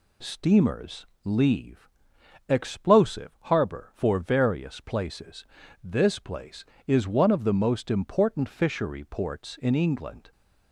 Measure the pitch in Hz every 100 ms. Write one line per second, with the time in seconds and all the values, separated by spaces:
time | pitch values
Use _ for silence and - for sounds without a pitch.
0 | _ _ - - 160 208 127 58 - -
1 | - _ 101 107 139 92 60 - _ _
2 | _ _ _ - - 131 - - - 214
3 | 175 - - _ - 165 110 - - _
4 | 117 95 87 131 123 80 65 - - 110
5 | 87 - - - - - - - 92 104
6 | 202 - - 82 65 - - _ - 135
7 | 98 113 196 135 110 98 110 120 - 104
8 | 92 - 220 - 131 - 165 - 92 71
9 | 73 - 87 73 - - 127 135 170 139
10 | 58 - - _ _ _ _